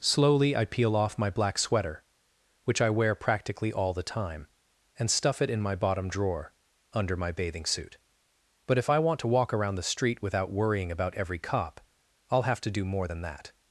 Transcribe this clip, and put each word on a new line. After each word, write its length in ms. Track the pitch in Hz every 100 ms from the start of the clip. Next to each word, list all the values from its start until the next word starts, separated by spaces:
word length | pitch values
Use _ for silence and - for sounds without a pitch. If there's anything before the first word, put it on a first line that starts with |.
Slowly 520 | - - 143 143 143
I 100 | 123
peel 300 | 110 - 117
off 240 | 107 107 -
my 100 | 101
black 300 | 98 101 -
sweater, 440 | - 113 82 80 _ _ _ _ _ _
which 160 | - 120
I 80 | 117
wear 240 | 110 110
practically 580 | 104 - 107 - - 110
all 220 | 104 95
the 80 | 90
time, 460 | - 117 92 78 73 _ _ _ _ -
and 140 | 113
stuff 320 | - 147 131
it 60 | 139
in 120 | 113
my 140 | 101
bottom 340 | 98 101 95 92
drawer, 460 | 95 101 82 80 _ _ _ _
under 240 | 113 95 90
my 160 | 87
bathing 320 | 85 87 82
suit. 320 | 78 - - - _ _ _ _ _ _
But 140 | - 127
if 100 | 135
I 120 | 151
want 180 | 160 160
to 60 | 117
walk 260 | 123 120
around 220 | 107 101
the 80 | 98
street 400 | - - 120 117
without 300 | 101 98 92
worrying 400 | 98 110 104 87
about 220 | 85 90
every 240 | - 92 87
cop, 420 | - 127 80 - _ _ _ _ _
I'll 120 | 127
have 180 | 127 120
to 100 | 113
do 140 | 101
more 240 | 95 98 90
than 160 | 85
that. 300 | 85 71 - _ _